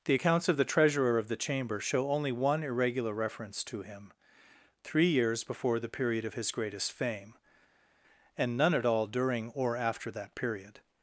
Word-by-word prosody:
The 140 - +4
accounts 165 +4 +3
of 180 - +4
the 140 -1 +3
Treasurer 145 -6 +4
of 110 -2 -1
the 115 - -2
Chamber 120 -6 -3
show 135 +2 0
only 145 -1 0
one 140 +6 +1
irregular 125 -3 0
reference 110 -1 -4
to 110 - -8
him 100 0 -15 0.7
three 160 +3 +3
years 115 -7 +2
before 120 -3 -1
the 115 0 -6
period 115 -3 -1
of 110 - -6
his 115 -4 -1
greatest 105 -4 -3
fame, 110 -4 -5 1.0
and 120 -1 -1
none 160 +5 +5
at 125 - +1
all 110 -3 +2
during 125 -1 -1
or 120 -1 -1
after 115 -2 -3
that 100 -2 -10
period. 105 -4 -5
120 Hz, 180 wpm, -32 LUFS, 110-135 Hz, 1.0 s, none